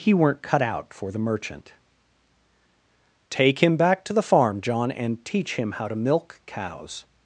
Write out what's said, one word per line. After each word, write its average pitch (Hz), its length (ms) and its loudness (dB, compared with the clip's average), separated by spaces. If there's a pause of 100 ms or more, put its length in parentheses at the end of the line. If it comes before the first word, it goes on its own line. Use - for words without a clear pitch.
He 214 140 4
weren't 151 260 2
cut 139 220 0
out 101 320 -6
for 95 160 -8
the 107 80 -6
merchant. 110 540 -6 (1600)
Take 135 300 2
him 170 180 4
back 175 280 2
to - 80 -8
the 214 100 2
farm, 117 360 2
John, 120 300 -2
and 117 340 -6
teach - 340 -4
him 107 160 -4
how 110 140 -6
to 107 80 -6
milk 131 520 -2
cows!" 80 580 -12 (200)